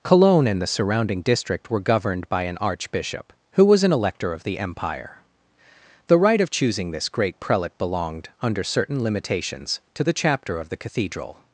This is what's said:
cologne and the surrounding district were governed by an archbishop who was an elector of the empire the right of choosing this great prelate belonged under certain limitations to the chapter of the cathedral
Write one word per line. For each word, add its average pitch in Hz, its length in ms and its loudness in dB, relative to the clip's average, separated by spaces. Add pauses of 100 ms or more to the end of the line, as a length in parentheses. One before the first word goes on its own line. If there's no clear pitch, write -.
cologne 180 440 6
and 95 140 0
the 90 60 -2
surrounding 104 540 -2
district - 480 -2
were 110 100 -2
governed 95 480 0
by 92 160 -2
an 87 140 -6
archbishop - 760 -6 (200)
who 190 120 6
was 202 200 6
an 185 100 2
elector 101 400 -2
of 82 120 -10
the 98 140 -6
empire 85 640 -8 (840)
the 170 100 6
right 208 220 4
of 185 100 0
choosing 101 420 -2
this 76 180 -6
great 98 300 -2
prelate 92 380 -2
belonged 85 520 -4 (120)
under 101 220 -2
certain 127 400 -2
limitations 95 760 -4 (140)
to - 80 -8
the 156 120 0
chapter 131 440 -2
of 80 120 -8
the - 80 -8
cathedral - 680 -8 (100)